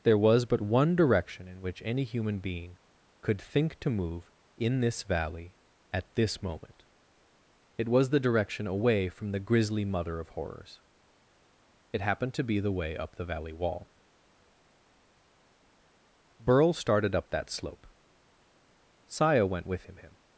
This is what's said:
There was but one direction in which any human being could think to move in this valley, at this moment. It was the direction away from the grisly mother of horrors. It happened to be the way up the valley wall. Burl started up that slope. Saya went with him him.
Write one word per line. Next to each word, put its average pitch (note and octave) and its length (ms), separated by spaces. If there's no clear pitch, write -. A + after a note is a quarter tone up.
There A2 140
was A2 280
but A#2 160
one B2+ 340
direction A2 520
in F#2 140
which F#2 220
any B2+ 200
human G#2+ 360
being F2+ 400
could G#2 200
think - 400
to - 80
move F2 420
in A#2+ 220
this A#2+ 240
valley, E2+ 540
at - 200
this - 280
moment. - 440
It A2+ 120
was B2+ 220
the C#3+ 80
direction A2+ 480
away G2+ 420
from G#2 220
the G2 80
grisly G#2+ 440
mother F2 360
of E2 100
horrors. - 520
It G#2 100
happened G#2 340
to - 80
be A2 160
the G2+ 120
way D#2+ 240
up - 220
the F2 80
valley D#2+ 280
wall. E2 380
Burl C3 340
started G#2 400
up F2+ 160
that - 200
slope. - 380
Saya D3+ 400
went F2+ 220
with F#2 180
him F2+ 140
him. - 220